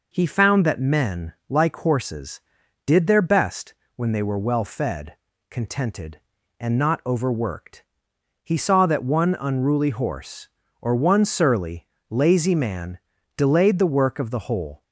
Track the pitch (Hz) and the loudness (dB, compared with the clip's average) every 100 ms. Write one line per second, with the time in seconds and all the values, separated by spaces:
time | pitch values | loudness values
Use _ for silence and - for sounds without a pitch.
0 | _ - 175 - 196 202 160 - 131 151 | _ -2 -2 4 4 6 2 0 0 0
1 | 117 87 82 _ _ 139 160 - 165 139 | 0 -4 -8 _ _ 0 0 0 0 0
2 | - 76 67 - _ _ _ _ - 165 | -2 -10 -12 -16 _ _ _ _ 2 2
3 | 170 214 175 202 98 - - _ _ - | 4 2 4 2 2 -6 -16 _ _ -4
4 | 120 107 104 101 107 120 104 - 139 80 | -2 0 -2 -2 0 -2 -4 -4 -4 -4
5 | 78 - _ _ _ 123 110 - 123 - | -10 -18 _ _ _ -8 -6 -4 -6 -6
6 | 78 80 _ _ _ _ 117 120 147 165 | -12 -14 _ _ _ _ -2 0 0 -2
7 | 127 123 127 113 113 78 - - _ _ | -2 -2 -2 -2 -4 -6 -14 -20 _ _
8 | _ _ _ _ _ 165 - 190 180 156 | _ _ _ _ _ -4 2 2 4 0
9 | 127 156 175 185 139 131 135 147 147 110 | 0 0 0 0 -2 0 0 0 0 -2
10 | 117 69 - - - _ _ _ 120 120 | -4 -4 -12 -18 -20 _ _ _ -2 0
11 | 156 208 214 - 151 113 85 85 _ _ | 2 4 2 2 2 2 -2 -10 _ _
12 | _ 117 151 185 165 165 117 92 87 92 | _ 0 4 4 2 0 0 -4 -8 -12
13 | _ _ _ - 139 160 196 185 180 139 | _ _ _ -2 2 4 4 2 2 2
14 | 135 - 117 117 - 110 76 76 _ | 0 -2 -6 -6 -4 -4 -4 -12 _